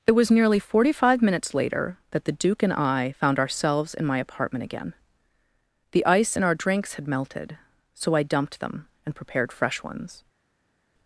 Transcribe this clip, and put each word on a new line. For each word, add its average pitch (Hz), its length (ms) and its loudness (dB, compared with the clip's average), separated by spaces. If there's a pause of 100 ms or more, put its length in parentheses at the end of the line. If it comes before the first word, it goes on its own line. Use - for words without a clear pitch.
It 226 60 6
was 226 180 4
nearly 220 260 6
forty 226 340 2
five 254 300 2
minutes 185 320 0
later 143 460 -2 (100)
that - 160 -4
the 151 60 -2
Duke 175 320 0
and 190 100 2
I 135 400 0
found 139 260 2
ourselves 147 560 -2
in 160 120 -4
my 135 120 0
apartment 127 460 -4
again. - 300 -10 (960)
The - 140 2
ice 196 320 2
in 190 80 0
our 175 120 2
drinks 196 400 -2
had 147 120 -10
melted, 135 500 -6 (380)
so 160 200 -2
I 151 80 2
dumped 147 380 -2
them - 280 -10 (180)
and 151 80 -8
prepared 127 360 -4
fresh - 320 -4
ones. - 400 -14 (840)